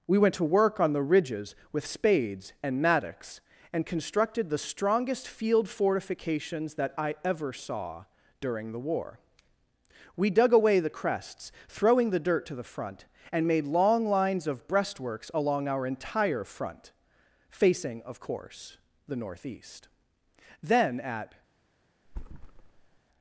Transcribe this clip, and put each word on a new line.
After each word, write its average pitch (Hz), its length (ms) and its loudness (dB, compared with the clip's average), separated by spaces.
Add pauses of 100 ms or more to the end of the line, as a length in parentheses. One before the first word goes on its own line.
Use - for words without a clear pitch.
We 185 100 4
went 202 180 6
to 180 80 0
work 202 360 4
on 160 140 4
the 143 100 0
ridges 135 520 2 (160)
with 147 140 -4
spades 117 680 0 (100)
and 135 180 -2
mattocks, 151 600 0 (320)
and 165 120 -2
constructed 208 640 -2
the 147 80 0
strongest 233 720 -2
field 220 400 2
fortifications 170 1040 -2
that 139 240 -4
I 151 260 -2
ever 160 300 -2
saw 92 500 -8 (380)
during 113 320 -4
the 117 60 -6
war. 135 420 -6 (960)
We 202 120 2
dug 220 220 6
away 214 300 8
the 156 80 -2
crests, - 640 -6 (160)
throwing 233 400 4
the 185 100 2
dirt 156 300 0
to 147 80 -8
the 123 80 -8
front, 101 420 -8 (280)
and 165 120 0
made 160 200 2
long 202 440 2
lines 190 380 0
of 135 220 -6
breastworks 135 680 -2
along 143 320 0
our 135 180 -2
entire 135 600 -2
front, - 480 -10 (560)
facing, 147 540 0
of - 180 -14
course, - 560 -10 (320)
the 139 80 -6
northeast. 107 720 -12 (720)
Then, 156 380 2
at 113 360 -8 (1800)